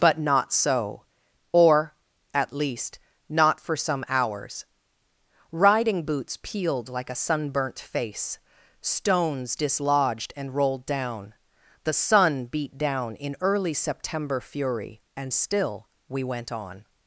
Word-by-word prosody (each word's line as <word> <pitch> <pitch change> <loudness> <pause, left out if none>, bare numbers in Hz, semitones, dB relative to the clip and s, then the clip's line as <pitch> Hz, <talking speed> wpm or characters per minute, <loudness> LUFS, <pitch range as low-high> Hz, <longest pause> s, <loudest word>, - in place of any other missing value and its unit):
But 165 -3 +7
not 140 -3 +2
so, 125 -7 +2 0.5
or, 160 -3 +7 0.4
at 140 -1 +1
least, 140 -4 -4 0.3
not 155 0 +4
for 160 - -3
some 140 -2 -1
hours. 120 -6 -2 0.9
Riding 200 +1 +4
boots 145 -5 -4
peeled 165 - -3
like 125 0 -6
a 125 - -6
sunburnt 140 -3 -1
face; 110 -4 -4 0.4
stones 155 - +1
dislodged 140 -5 +1
and 135 -2 -8
rolled 135 -2 0
down; 120 -7 -5 0.5
the 155 - -1
sun 160 - +5
beat 140 +1 -6
down 130 -6 -2
in 140 -1 -7
early 190 -3 +1
September 145 -2 -2
fury, 120 -6 -5
and 135 -1 -4
still 110 - 0 0.2
we 135 +1 -4
went 120 -2 -6
on. 105 -2 -9
140 Hz, 125 wpm, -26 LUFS, 125-155 Hz, 0.9 s, But